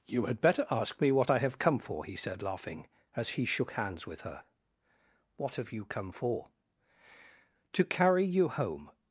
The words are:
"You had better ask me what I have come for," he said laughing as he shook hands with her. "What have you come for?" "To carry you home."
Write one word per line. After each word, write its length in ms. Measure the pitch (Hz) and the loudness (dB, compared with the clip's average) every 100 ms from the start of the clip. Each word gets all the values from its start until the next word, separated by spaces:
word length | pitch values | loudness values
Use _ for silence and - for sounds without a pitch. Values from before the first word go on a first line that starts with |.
| - | -2
"You 180 | 123 | -2
had 160 | - 117 | 0 2
better 240 | 160 185 - | 2 2 0
ask 280 | 117 110 - | 0 -2 0
me 120 | 143 | 4
what 200 | 135 127 | 4 4
I 100 | 127 | 4
have 200 | 135 - | 2 2
come 180 | 170 127 | 2 2
for," 280 | - 78 | 0 -4
he 100 | - | -2
said 260 | 95 - 95 | -6 -6 -4
laughing 460 | 98 95 - 80 - _ _ - | -4 -4 -8 -10 -14 _ _ -4
as 140 | 113 | -2
he 140 | - | -2
shook 280 | 123 - 123 | -2 0 -2
hands 340 | - 101 90 - | -2 -4 -4 -10
with 140 | 80 | -10
her. 240 | - 73 - _ _ _ _ _ _ _ _ | -10 -12 -16 _ _ _ _ _ _ _ _
"What 220 | - 143 - | -8 -6 -4
have 160 | 113 | -6
you 100 | 110 | -8
come 300 | 101 - 98 | -6 -6 -6
for?" 400 | - 123 104 - _ _ _ _ _ - - - - _ _ _ | -4 -2 -2 -6 _ _ _ _ _ -20 -20 -20 -20 _ _ _
"To 100 | - | 0
carry 440 | 180 - 185 185 190 | 0 4 4 6 2
you 220 | 180 170 | 2 2
home." 420 | - 110 73 - _ _ | 0 -2 -4 -10 _ _